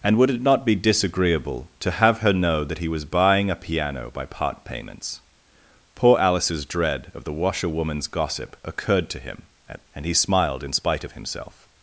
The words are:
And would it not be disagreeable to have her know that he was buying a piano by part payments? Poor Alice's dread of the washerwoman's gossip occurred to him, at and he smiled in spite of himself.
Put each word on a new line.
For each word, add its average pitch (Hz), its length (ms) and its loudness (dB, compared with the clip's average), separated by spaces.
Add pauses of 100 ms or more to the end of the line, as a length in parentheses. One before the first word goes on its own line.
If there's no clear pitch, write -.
And 107 140 4
would 131 140 6
it 120 100 -2
not 127 240 4
be 113 100 4
disagreeable 85 920 0 (100)
to 92 120 -2
have 113 280 2
her 107 140 4
know 85 300 2
that 76 160 -6
he 85 80 -2
was 80 180 -4
buying 98 440 2
a 90 60 -2
piano 73 560 -4
by 67 140 -8
part - 400 -6
payments? - 560 -12 (760)
Poor 120 220 8
Alice's 87 480 2
dread 76 480 -2
of - 120 -14
the 76 80 -6
washerwoman's 78 720 -2
gossip - 560 -6
occurred - 460 -2
to 73 100 -8
him, 52 240 -12 (240)
at - 280 -16
and 73 100 -10
he 85 80 -2
smiled 80 500 0
in 69 100 -8
spite 78 320 -2
of - 80 -14
himself. - 520 -12 (160)